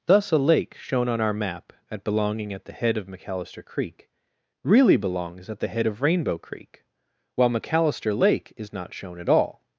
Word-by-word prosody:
Thus, 200 Hz, +2 st, +5 dB
a 155 Hz, -, +6 dB
lake 155 Hz, +3 st, +3 dB
shown 125 Hz, -2 st, -1 dB
on 115 Hz, -2 st, 0 dB
our 110 Hz, -1 st, +2 dB
map 100 Hz, -5 st, -5 dB, 0.2 s
at -, -, -8 dB
belonging 105 Hz, 0 st, -1 dB
at 95 Hz, -, -11 dB
the -, -, -13 dB
head 115 Hz, -1 st, 0 dB
of 100 Hz, -3 st, -5 dB
McAllister 95 Hz, -1 st, -8 dB
Creek -, -, -7 dB, 0.5 s
really 230 Hz, -, +7 dB
belongs 90 Hz, -1 st, -5 dB
at 110 Hz, -1 st, -7 dB
the -, -, -1 dB
head 115 Hz, 0 st, -1 dB
of 110 Hz, +2 st, -4 dB
Rainbow 155 Hz, -, +2 dB
Creek, -, -, -15 dB, 0.5 s
while 125 Hz, -1 st, +5 dB
McAllister 120 Hz, -2 st, 0 dB
Lake -, -, +2 dB
is 105 Hz, -1 st, -11 dB
not 90 Hz, -2 st, -8 dB
shown 90 Hz, -2 st, -10 dB
at 85 Hz, -, -5 dB
all. -, -, +3 dB
110 Hz, 190 wpm, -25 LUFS, 95-130 Hz, 0.5 s, really